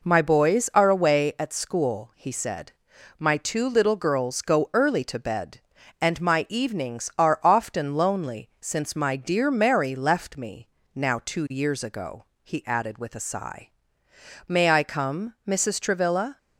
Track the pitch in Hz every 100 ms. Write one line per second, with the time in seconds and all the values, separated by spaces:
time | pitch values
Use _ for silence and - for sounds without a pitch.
0 | 175 170 156 151 151 220 - 208 196 190
1 | 165 147 147 - 151 - - 180 135 110
2 | 117 _ 139 - 123 90 - _ _ _
3 | - _ 156 151 - 226 254 233 208 208
4 | 165 135 127 - - 156 - 220 294 196
5 | 127 120 120 107 82 - _ _ - _
6 | 165 156 175 160 - 226 262 202 127 117
7 | - - 165 156 165 214 - 175 143 147
8 | 185 196 143 110 - _ - 160 151 151
9 | 143 135 127 190 285 247 220 240 135 131
10 | 139 175 - 143 113 107 - _ _ 135
11 | 135 120 - 180 147 135 143 139 113 104
12 | 92 117 _ _ _ 156 - 120 110 107
13 | 117 110 - 95 60 - - _ _ _
14 | _ _ - - - 175 170 156 147 156
15 | 135 156 220 _ - 190 214 196 - 180
16 | 175 175 233 277 _